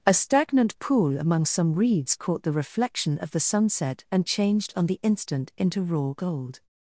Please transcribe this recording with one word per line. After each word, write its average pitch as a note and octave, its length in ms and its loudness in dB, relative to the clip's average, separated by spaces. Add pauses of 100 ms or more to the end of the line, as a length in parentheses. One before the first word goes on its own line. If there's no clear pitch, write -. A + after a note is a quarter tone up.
A F#3+ 120 4
stagnant C4+ 640 2
pool E3 400 2
among E3 260 2
some E3 280 0
reeds F#3+ 420 0
caught - 260 -4
the D#3+ 100 -2
reflection D3+ 680 -2
of E3+ 100 -6
the E3 100 -2
sunset G#3 720 -2
and F#3 140 2
changed G#3 500 -2
on F3 120 0
the F#3 160 -2
instant F3 560 -2
into F#3+ 240 0
raw D3 320 -2
gold. C#3 460 -6 (220)